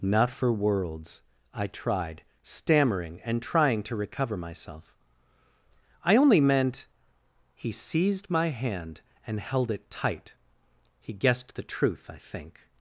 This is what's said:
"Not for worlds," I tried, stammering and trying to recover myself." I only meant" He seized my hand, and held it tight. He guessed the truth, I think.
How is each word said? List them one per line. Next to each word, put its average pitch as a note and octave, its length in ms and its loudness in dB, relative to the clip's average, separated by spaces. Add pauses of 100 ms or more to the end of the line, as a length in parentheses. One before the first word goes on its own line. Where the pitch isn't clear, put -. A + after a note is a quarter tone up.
"Not G#2+ 300 2
for B2 240 0
worlds," F#2+ 680 -2 (300)
I G#2 140 -4
tried, F2+ 560 -4 (200)
stammering G2 800 0
and A#2 200 -2
trying C3 420 2
to A#2 120 -6
recover G#2+ 400 -4
myself." E2+ 600 -10 (1080)
I F3 100 4
only B3+ 260 8
meant" C3+ 460 2 (680)
He A2+ 180 -6
seized F#3 560 0
my E3 200 0
hand, G2+ 520 -4 (260)
and G#2+ 140 -2
held B2+ 300 0
it - 180 -6
tight. - 460 -6 (680)
He - 120 -10
guessed B2 420 0
the - 80 -8
truth, - 480 -2
I E2 60 -14
think. - 520 -14 (120)